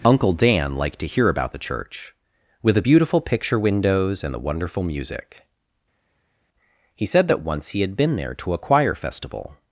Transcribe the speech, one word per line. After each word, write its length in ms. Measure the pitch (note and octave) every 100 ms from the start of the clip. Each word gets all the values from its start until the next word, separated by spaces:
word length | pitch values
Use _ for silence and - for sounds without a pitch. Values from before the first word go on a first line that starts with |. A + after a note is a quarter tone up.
Uncle 300 | A#2 C3 G2+
Dan 440 | E2+ A#2 G2 C#2 C#2
liked 200 | D2 -
to 100 | D#2+
hear 220 | - A2
about 240 | C#2 B1+
the 80 | -
church 560 | - B1 - - - _ _ _ _ _
with 140 | A2 G#2
the 60 |
beautiful 420 | A#2+ D#3 D#3+ E3+
picture 360 | - A#2 - A2+
windows 640 | G#2 G2+ G2 F#2+ F#2+ G2
and 120 | D2
the 40 | B1
wonderful 440 | C2+ D#2+ F2 -
music. 600 | F2+ D2 C2 - _ - _ _ _ _ _ _ _ _ _ _ _ _ _ _ _ _
He 100 | G#2
said 220 | F3 F3
that 140 | C3
once 260 | D#2 D2+ -
he 120 | G2+
had 160 | F#2+ G2+
been 200 | D3+ A2+
there 180 | C2
to 200 | C2+ -
a 40 | E2+
choir 380 | - C#3 C3 -
festival. 640 | C#2 - - A1 - - _